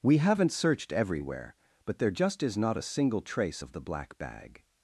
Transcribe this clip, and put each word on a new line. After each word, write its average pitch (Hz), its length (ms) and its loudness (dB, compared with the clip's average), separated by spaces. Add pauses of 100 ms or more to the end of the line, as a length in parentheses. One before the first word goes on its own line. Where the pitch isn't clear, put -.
We 143 140 8
haven't 190 340 4
searched - 400 0
everywhere, 71 640 -2 (300)
but - 140 -6
there 117 120 2
just 185 300 0
is 110 160 -2
not 113 200 0
a - 40 -4
single 127 400 0
trace 90 400 -4
of 65 140 -12
the 78 80 -8
Black 73 360 -8
Bag." 57 460 -14 (200)